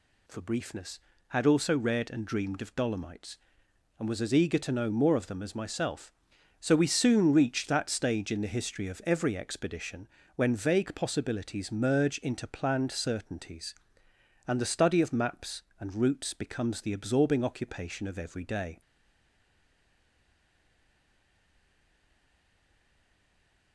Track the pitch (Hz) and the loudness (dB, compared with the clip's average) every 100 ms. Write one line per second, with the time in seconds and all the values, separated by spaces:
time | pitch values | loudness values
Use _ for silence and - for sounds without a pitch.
0 | _ _ _ - 92 117 - 101 90 - | _ _ _ -12 -4 -4 -4 -10 -10 -16
1 | _ _ _ 127 131 147 - 147 117 117 | _ _ _ 2 6 4 4 0 2 0
2 | 117 120 104 110 98 95 110 - 123 101 | -2 -6 -2 -2 -2 -4 -6 -2 -2 -2
3 | 85 - - - _ _ _ _ _ _ | -6 -14 -16 -18 _ _ _ _ _ _
4 | 113 110 113 139 170 156 143 123 117 110 | -4 -2 4 4 4 2 0 -2 0 2
5 | 151 139 - 95 101 110 107 - 151 76 | 4 4 0 -8 -8 -8 -8 -4 -4 -4
6 | - _ _ _ _ _ - 160 165 - | -16 _ _ _ _ _ 2 4 6 4
7 | 247 226 165 147 127 - - 147 - - | 6 8 8 8 6 2 0 0 0 -2
8 | 131 110 101 107 104 117 - - 95 92 | 0 0 -2 -4 -2 -4 -4 -6 -6 -6
9 | - 165 160 92 - - 92 85 - 92 | -2 0 0 -2 -8 -8 -8 -8 -10 -14
10 | 95 _ _ - 123 117 143 190 196 - | -16 _ _ 0 2 2 2 2 0 -6
11 | 170 - 131 107 - 101 95 107 127 139 | -2 -2 -2 -4 -4 -8 -6 -2 2 4
12 | 143 - 139 117 - - 135 131 131 - | 2 -2 -4 -6 -8 -4 0 0 0 -2
13 | - 110 - 85 - 82 - - _ _ | -2 -4 -6 -12 -12 -12 -14 -16 _ _
14 | _ _ _ _ - 123 117 - 165 175 | _ _ _ _ -2 0 0 4 4 4
15 | 151 120 120 - - - _ _ 98 101 | 2 0 -2 -4 -12 -12 _ _ -8 2
16 | 127 139 - - - - 120 107 107 98 | 2 2 -6 -8 -8 -2 -4 -2 -4 -6
17 | 98 127 147 139 120 - 123 - 87 - | 0 2 4 2 0 -4 -8 -8 -8 -6
18 | 98 92 82 92 85 107 87 82 _ _ | -6 -6 -8 -10 -6 -6 -6 -10 _ _
19 | _ _ _ _ _ _ _ _ _ _ | _ _ _ _ _ _ _ _ _ _
20 | _ _ _ _ _ _ _ _ _ _ | _ _ _ _ _ _ _ _ _ _
21 | _ _ _ _ _ _ _ _ _ _ | _ _ _ _ _ _ _ _ _ _
22 | _ _ _ _ _ _ _ _ _ _ | _ _ _ _ _ _ _ _ _ _
23 | _ _ _ _ _ _ _ | _ _ _ _ _ _ _